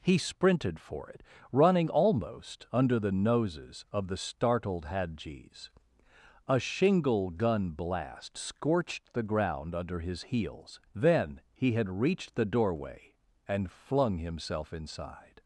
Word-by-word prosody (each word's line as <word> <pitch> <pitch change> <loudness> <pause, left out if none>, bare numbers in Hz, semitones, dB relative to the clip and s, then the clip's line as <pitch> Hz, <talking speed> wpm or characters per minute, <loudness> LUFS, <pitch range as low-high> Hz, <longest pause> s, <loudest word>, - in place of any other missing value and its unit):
He 185 -1 +5
sprinted 160 - +2
for - - -11
it, - - -18 0.3
running 165 +4 +6
almost 210 +6 +1
under 125 0 +4
the 105 -2 -1
noses 95 - 0
of 100 -2 -3
the 95 +1 -5
startled 100 -8 -1
Hadjis. 80 -7 -8 0.8
A 130 -1 +4
shingle 135 - +3
gun 105 -1 0
blast 85 +2 -7
scorched 170 +5 -2
the 120 - -2
ground 90 -7 -1
under 90 +1 -5
his 85 +1 -6
heels; 115 -7 -5
then 155 - +3
he 130 -2 +1
had 115 -3 0
reached 130 - -1
the 115 - +2
doorway 95 - -2 0.3
and 100 -3 -2
flung 115 +1 0
himself 80 -1 -6
inside. 80 -2 -12
100 Hz, 130 wpm, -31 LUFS, 85-125 Hz, 0.8 s, running